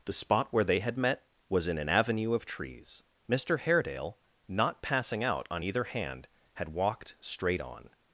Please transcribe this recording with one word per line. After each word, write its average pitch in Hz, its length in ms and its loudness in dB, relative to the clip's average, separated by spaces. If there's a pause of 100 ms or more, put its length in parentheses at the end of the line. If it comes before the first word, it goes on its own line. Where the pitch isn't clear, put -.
The 98 80 -2
spot 113 360 2
where 113 140 4
they 92 160 4
had 117 180 -2
met, 127 260 0 (240)
was 87 200 2
in 85 100 0
an 76 120 -2
avenue 113 440 2
of 113 100 0
trees. - 600 -12 (240)
Mister 131 300 2
Haredale 80 600 0 (300)
not 107 340 0
passing 123 440 0
out 92 260 0
on 85 140 -2
either 107 220 0
hand, 67 440 -6 (260)
had 78 180 -6
walked 98 480 -2
straight 90 400 0
on. 60 300 -12 (220)